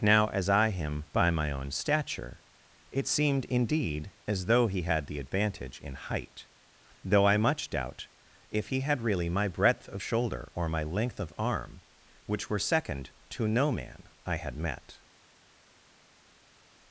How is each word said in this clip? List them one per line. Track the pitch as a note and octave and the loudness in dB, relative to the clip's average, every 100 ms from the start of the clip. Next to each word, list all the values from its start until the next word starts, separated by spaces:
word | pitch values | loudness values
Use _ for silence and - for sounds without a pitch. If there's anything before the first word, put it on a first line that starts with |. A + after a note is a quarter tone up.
Now | G#2+ G#2+ G#2+ | 6 6 4
as | G2+ F#2 | 0 2
I | G2 A2 | 4 2
him | F#2 D2+ D2+ D2 | 0 -2 -4 -2
by | A2+ E2+ | 2 2
my | E2 D2+ | 2 0
own | C#2 C#2 | -2 -4
stature | - - D3+ D3 - A#1+ - _ _ _ - - | -6 -2 -2 -2 -8 -10 -14 _ _ _ -20 -6
it | C3+ B2+ | -4 0
seemed | - D3+ C#3 | 2 2 2
indeed | - B2 A#2 D#3+ G2+ D2+ E2 - - | 2 0 2 0 0 -2 -6 -10 -4
as | F#2+ F#2 | -4 2
though | A#2+ | 4
he | A#2 F#2+ | 4 0
had | E2+ D#2+ C#2+ | 0 0 0
the | D2 | -8
advantage | C2 F#2+ G#2 - C2 - | -2 0 0 -2 -10 -10
in | C#2 | -10
height, | C#2 - G2 B1 - - _ _ _ - - | -10 -6 -6 -6 -16 -20 _ _ _ -20 -12
though | G2 G2+ G2+ | 4 6 8
I | G#2 | 6
much | A2+ D3+ - | 4 0 -2
doubt | D2+ B1+ - - - - - - | -2 -4 -8 -18 -20 -20 -20 -4
if | G#2+ - | -4 -2
he | C3 | -4
had | C#3 C#3 | -2 -2
really | A2+ F#2 E2+ | 0 0 0
my | F#2 G2+ | 0 -2
breadth | E2+ G#2+ B2+ - | 4 2 2 -6
of | G2 | -10
shoulder | - A#2 A#2+ A#1+ - | -2 -2 0 -4 -8
or | - E2 | -2 0
my | E2 | 0
length | D#2 F#2 B2 - | 0 -2 -2 -4
of | E2+ - | -8 -4
arm, | A2+ F#2 A1+ F#2+ _ _ - - - | -4 -4 -6 -16 _ _ -20 -16 -6
which | G#2 - | -4 -2
were | G#2 | -4
second | - D#3+ - C#2 C2+ - - | 0 0 0 -6 -8 -16 -16
to | - A2 | -4 0
no | A2 D3 | 2 2
man | F#2+ A#1 - - _ | -2 -6 -14 -20 _
I | - E2+ | -6 -4
had | D#2 C2 | -4 -4
met. | D#2+ B1+ - - - _ _ _ _ _ _ _ _ _ _ _ _ _ _ _ _ _ - | -4 -6 -14 -20 -20 _ _ _ _ _ _ _ _ _ _ _ _ _ _ _ _ _ -20